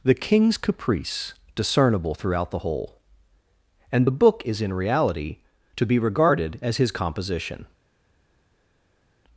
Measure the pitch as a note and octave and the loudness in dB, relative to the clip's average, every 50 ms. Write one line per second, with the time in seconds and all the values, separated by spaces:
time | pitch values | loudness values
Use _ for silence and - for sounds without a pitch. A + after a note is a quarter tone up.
0 | _ B2+ B2+ - - - G#3+ G#3+ A3 A3+ A3 - - - G3 - - - G#2+ D2 | _ 4 2 2 2 2 4 4 4 4 2 0 -2 -4 -4 -2 -2 -2 0 0
1 | C2 - - - - - - _ _ - _ - G#2+ - - D3 C3+ B2 A2 F#2+ | -2 -8 -10 -10 -10 -12 -16 _ _ -10 _ -4 -4 0 2 4 4 4 4 2
2 | D#2+ D#2+ D2+ - - G2 F2+ F2 F2+ - - E2+ - E2+ D#2 B1+ G1+ - - _ | -2 -4 -6 -4 -2 -2 0 0 -2 -4 -6 -6 -4 -4 -4 -4 -8 -10 -14 _
3 | _ _ _ _ _ _ _ _ _ _ _ _ _ _ _ _ _ _ - B2 | _ _ _ _ _ _ _ _ _ _ _ _ _ _ _ _ _ _ 0 2
4 | B2+ C3 C3 D3 A#3+ A3+ G#3+ - - A#2+ G#2+ G2+ A2 G2 F#2 F#2 F#2 G#2 B2 D3+ | 2 2 4 6 4 4 4 2 -6 -6 -4 -2 -4 -4 -2 -2 -2 0 0 0
5 | D3+ G#2+ E2 D#2+ D2+ D#2 - _ _ _ _ _ _ _ _ - A#2+ G2+ B2 A#2+ | 0 0 -2 -4 -6 -8 -8 _ _ _ _ _ _ _ _ -4 0 2 2 2
6 | A2 A2+ G2+ D3 D#3 E3+ D3 F#2 D#2+ D#2+ D#2 - - B2 A2 - C3 A2+ - - | 2 0 2 2 4 4 4 2 -2 -6 -6 -6 -6 -6 0 0 0 0 0 -4
7 | F#2 E2+ D#2+ - F#2 F#2+ F2+ D#2+ - - - - - - _ _ _ _ _ _ | -4 -4 -4 -6 -6 -4 -6 -6 -6 -10 -12 -14 -16 -20 _ _ _ _ _ _
8 | _ _ _ _ _ _ _ _ _ _ _ _ _ _ _ _ _ _ _ _ | _ _ _ _ _ _ _ _ _ _ _ _ _ _ _ _ _ _ _ _
9 | _ _ _ _ _ _ _ | _ _ _ _ _ _ _